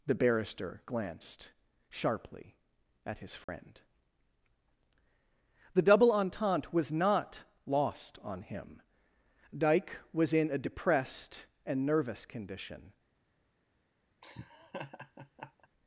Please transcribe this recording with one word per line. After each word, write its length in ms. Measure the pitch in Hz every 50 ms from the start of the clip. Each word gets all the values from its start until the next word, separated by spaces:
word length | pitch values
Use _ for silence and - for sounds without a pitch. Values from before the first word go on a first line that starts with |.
| _
The 100 | - 127
barrister 640 | 92 123 123 117 110 104 - - - 104 85 - - _
glanced 640 | - 127 117 104 87 80 - - - - - - - _ _ _ _ _ _ _ _
sharply 680 | - - - 143 113 98 - - - 92 - - _ _ _ _ _ _ _ _ _ _ _
at 140 | - 107 -
his 160 | - - -
friend. 460 | - - - 85 - - - 110 - _ _ _ _ _ _ _ _ _ _ _ _ _ _ _ _ _ _ _ _ _ _ _ _ _ _ _ _ _ _ _ _ _ _ _ _ - - -
The 80 | 185
double 300 | 160 190 202 202 240 240
entente 600 | 214 208 196 185 - - 220 202 185 156 131 -
was 200 | - 170 151 123
not 500 | 151 160 175 202 208 175 135 - - - - _ _ _ _
lost 540 | - 139 143 143 117 95 - - - - - -
on 180 | 104 95 90
him. 420 | - - 113 87 - - 78 - _ _ _ _ _ _ _ _ _ _ _ _ _ _ -
Dyke 420 | 147 160 156 156 185 - - - - - _ -
was 200 | 160 165 - 160
in 180 | 160 156 156
a 60 | 139
depressed 880 | 139 120 131 - - - 185 160 135 131 - - - - - - - - _ _ _ _
and 200 | - 139 131 135
nervous 400 | 143 151 160 139 120 104 - -
condition. 680 | - - 120 101 92 95 92 - - - - - 98 _ _ _ _ _ _ _ _ _ _ _ _ _ _ _ _ _ _ _ _ _ _ _ _ _ _ - - - - - - - - - - - 180 - 139 - - 139 _ _ - 143 _ _ - - - _ _ _ _ _ _ _